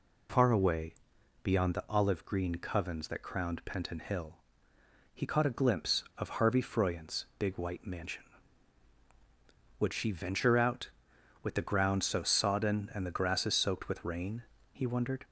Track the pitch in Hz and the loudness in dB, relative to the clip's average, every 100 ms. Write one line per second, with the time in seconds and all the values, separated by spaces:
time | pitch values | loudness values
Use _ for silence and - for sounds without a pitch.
0 | _ _ - 127 123 110 95 80 82 - | _ _ -2 4 6 6 4 2 -4 -12
1 | _ _ _ _ - 92 90 82 - 104 | _ _ _ _ 0 2 2 0 0 2
2 | 101 90 - 98 90 85 - 104 87 80 | 2 0 -2 -2 0 -2 0 0 0 -6
3 | - - - 95 87 85 - 92 87 82 | -6 -8 -6 -4 -4 -4 -6 -6 -6 -8
4 | - 95 78 - _ _ _ _ _ _ | -4 -4 -4 -14 _ _ _ _ _ _
5 | _ - 143 147 147 120 131 92 - - | _ -6 -2 0 0 2 2 2 -2 -4
6 | - - - - 113 123 117 - 95 85 | -4 -8 -8 2 4 4 0 0 0 0
7 | 80 - - _ 98 90 87 90 104 87 | -8 -10 -10 _ -4 -2 -6 -6 -8 -8
8 | 82 - - - _ _ _ _ - _ | -8 -12 -14 -20 _ _ _ _ -20 _
9 | _ - - _ - _ _ - 98 - | _ -20 -20 _ -20 _ _ -2 -2 0
10 | 113 92 90 95 123 120 123 120 - - | -4 -4 -4 2 4 4 4 0 -12 -16
11 | _ - _ - 107 101 85 101 95 98 | _ -20 _ -8 -2 -2 0 2 4 2
12 | - 90 82 - 104 101 104 104 104 104 | 0 -2 0 2 2 2 2 0 -2 -4
13 | 90 82 92 92 110 - - 95 - 98 | -4 0 0 0 0 0 0 -2 -4 -4
14 | 85 85 92 117 - - - - 123 123 | -4 -4 -4 -6 -10 -20 -20 -6 -2 -2
15 | 120 131 - | -2 -4 -8